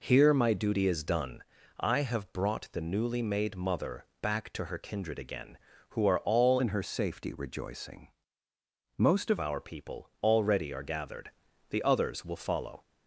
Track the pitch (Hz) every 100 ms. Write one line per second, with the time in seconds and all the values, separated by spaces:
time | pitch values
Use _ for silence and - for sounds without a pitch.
0 | - 127 147 143 117 98 104 101 95 82
1 | 80 85 65 58 - _ - - 104 127
2 | 135 117 98 - 101 107 - - 82 98
3 | 120 120 113 101 107 92 92 87 69 60
4 | - _ 104 107 - - 85 87 - 104
5 | 82 67 64 64 55 - _ - _ -
6 | 104 90 - 113 123 127 120 101 92 -
7 | 98 - - - 69 - 55 62 - -
8 | - _ _ _ _ _ _ _ _ -
9 | 120 190 - 98 76 71 - 76 - 62
10 | - _ 110 113 104 98 76 67 73 76
11 | 73 57 - _ _ _ _ 110 - 120
12 | 73 60 82 85 - 82 60 - _ _